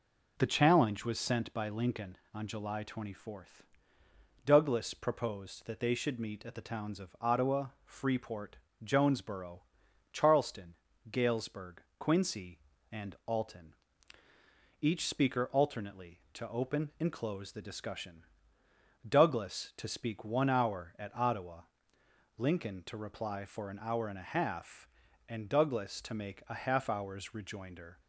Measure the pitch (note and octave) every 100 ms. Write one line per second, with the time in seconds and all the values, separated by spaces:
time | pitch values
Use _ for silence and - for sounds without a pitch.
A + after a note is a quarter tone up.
0 | _ _ _ _ B2+ - D3 F3 A2 G2+
1 | A#2+ A2+ - A#2+ A2 A#2 G#2+ G#2 A#2+ A2+
2 | G2 F2 _ A2 G#2+ A2 G#2 G#2+ G#2 -
3 | G#2 F#2+ - G2+ F2+ - - _ _ _
4 | _ - - _ - D3 D3+ A#2 - -
5 | - - A#2 G2+ F#2+ - - A2 A#2+ A#2+
6 | D3+ B2 A2 G#2+ - - - A2+ G#2+ G2+
7 | F#2 - A#2 A#2+ C3 C#3 C3+ _ _ -
8 | C3+ B2+ - G#2+ G#2 - _ _ G#2+ C#3
9 | C#3+ C3+ - F#2+ F2+ F2 _ _ _ _
10 | _ - D#3 D#3 - - F2 E2+ _ _
11 | A2+ B2 A#2+ A2+ - G2+ F2+ E2+ _ _
12 | - E3+ F#3 G#2+ F2+ F2+ - _ _ G#2+
13 | G2+ - - A2+ G#2+ F#2 D#2+ _ _ _
14 | _ - _ - _ _ _ _ D3 F3
15 | - - C3 B2+ B2 C3+ C#3+ A#2+ G2+ F#2
16 | F2+ E2+ _ - A2+ A#2 B2+ D3 D3+ _
17 | E3 - A2 G2 G2+ A2 G2 - A2 F#2+
18 | F#2 E2 - _ _ _ _ _ _ _
19 | A2 C#3 D#3+ B2+ F#2 - - - A2 -
20 | A#2+ G#2 G#2+ A#2+ C3+ B2+ A#2 F#2+ E2+ -
21 | G2+ A#2 A#2+ A2 F2 E2+ - _ _ _
22 | _ _ _ - C3 F3 A2 F#2+ - G#2+
23 | G#2 - G#2+ G2+ G2 - G2+ G2 A2 A#2
24 | A2 G2 F#2 D#3+ C#3 E2+ - - - _
25 | _ _ - A2+ G2+ C#3+ D#3 A#2 G2 -
26 | - A2 G2+ G2 - A2 - C3 - G#2
27 | G2 G2 F#2+ A2 G2 G#2 F#2 F2+ E2+ F2+